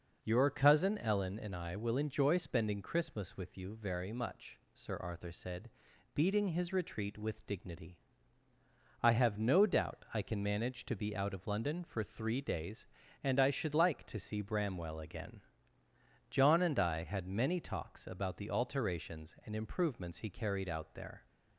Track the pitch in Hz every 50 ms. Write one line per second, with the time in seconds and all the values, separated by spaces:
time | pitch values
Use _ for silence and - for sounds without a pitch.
0 | _ _ _ _ _ 107 110 120 135 139 - - 135 143 151 147 170 196 214 -
1 | - 113 104 98 95 92 98 107 110 104 95 87 85 85 87 101 113 120 117 135
2 | 151 147 - - 135 143 170 180 - - - 120 110 107 104 101 - - - 170
3 | 165 - - 110 92 - - - 90 - - 98 92 95 110 110 110 98 90 90
4 | 90 98 113 123 120 92 - - - - - _ _ _ _ - - - 95 -
5 | 87 87 87 - - 85 80 - - 90 90 92 107 117 _ _ _ - - -
6 | _ _ _ - 160 190 190 208 208 190 156 175 180 170 190 185 170 - - -
7 | 101 101 - 107 107 110 104 - - - 104 92 - 92 85 80 82 85 90 _
8 | _ _ _ _ _ _ _ _ _ _ _ _ _ _ _ _ _ - - _
9 | - 120 117 110 127 117 104 104 110 117 143 185 208 190 165 113 85 92 - -
10 | - - - 110 - - 110 101 101 104 104 104 113 127 127 - - - 113 95
11 | 104 104 98 98 98 101 98 90 - 104 101 107 117 143 160 180 175 - - 120
12 | 101 - - - 110 110 117 135 139 - 92 80 78 90 110 - - - - -
13 | - - - _ - 139 131 135 131 139 - - - 151 143 151 170 180 - -
14 | - - - 104 - - 107 104 101 104 110 104 104 101 92 87 82 80 78 80
15 | 80 80 - 82 82 87 - - - _ _ _ _ _ _ _ _ _ _ _
16 | _ _ _ _ _ _ - 139 135 147 160 170 180 170 143 - 92 85 80 80
17 | 82 76 101 98 87 92 98 104 123 156 180 175 - - - 85 - - - -
18 | - - - 92 98 92 90 - 101 - 98 107 123 - - 139 120 98 90 85
19 | - - 82 80 78 - - - - 107 107 110 113 - - - 180 156 120 -
20 | 95 85 82 - 110 104 - - 113 104 98 98 95 87 82 80 78 - _ 95
21 | 90 87 - 101 _ _ _ _ _ _ _